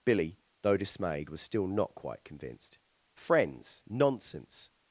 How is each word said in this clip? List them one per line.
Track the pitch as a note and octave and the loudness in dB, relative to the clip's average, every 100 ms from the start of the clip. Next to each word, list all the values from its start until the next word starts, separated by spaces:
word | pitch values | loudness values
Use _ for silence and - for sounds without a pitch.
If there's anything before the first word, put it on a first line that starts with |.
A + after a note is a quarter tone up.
Billy, | - G#2+ D#2+ - _ _ | 4 4 2 -4 _ _
though | G2+ G2 | 4 4
dismayed, | G2+ - F2+ D2+ D2 | 2 -2 -2 -2 -6
was | D#2 | -8
still | - A2+ F#2+ | -2 -2 0
not | G#2 F#2+ | 0 0
quite | - C#2 A1 | -2 -10 -10
convinced. | - D2 C2+ A#1 - - _ _ _ | -12 -12 -12 -12 -16 -18 _ _ _
"Friends! | - - E3 E2 B1+ - - - | -18 2 4 4 -4 -12 -14 -8
Nonsense! | A2+ C#3+ B2+ - D#2 - - - _ _ | 4 4 4 -6 -8 -12 -14 -16 _ _